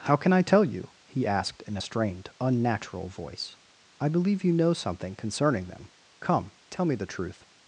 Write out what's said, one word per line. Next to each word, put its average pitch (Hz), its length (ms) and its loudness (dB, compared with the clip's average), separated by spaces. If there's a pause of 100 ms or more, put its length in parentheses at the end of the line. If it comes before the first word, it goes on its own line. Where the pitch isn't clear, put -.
"How 143 100 6
can 185 180 4
I 185 80 6
tell 190 240 6
you?" 107 240 -6 (160)
he - 220 -2
asked 98 400 0
in 104 100 -4
a 95 40 -4
strained, 98 500 -4 (100)
unnatural 117 680 -2
voice. - 480 -12 (420)
"I 143 80 0
believe 180 380 0
you 175 80 4
know 165 200 4
something 92 440 -4
concerning 110 500 0
them. - 240 -16 (300)
Come, 104 320 0 (160)
tell - 160 -4
me 151 100 2
the 98 100 -4
truth." 90 400 -8 (240)